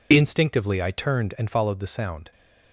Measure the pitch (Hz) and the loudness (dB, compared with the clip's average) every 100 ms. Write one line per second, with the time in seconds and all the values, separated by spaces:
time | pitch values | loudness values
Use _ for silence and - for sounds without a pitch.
0 | _ 147 147 - 156 127 101 95 90 - | _ 4 4 2 2 0 0 -2 -2 -2
1 | 143 131 104 - 110 120 107 95 98 - | -2 -2 -4 -4 -2 0 -2 -2 -4 -4
2 | 101 80 78 _ _ _ _ | -6 -8 -14 _ _ _ _